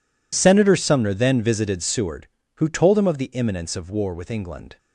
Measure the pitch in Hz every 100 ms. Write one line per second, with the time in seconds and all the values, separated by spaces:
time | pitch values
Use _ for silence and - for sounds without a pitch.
0 | _ _ _ - 180 196 202 175 - 143
1 | 104 95 127 131 107 107 104 92 - -
2 | 90 69 - _ _ _ 156 - 170 214
3 | 196 147 135 127 117 92 82 101 82 104
4 | 101 85 90 113 87 69 52 - _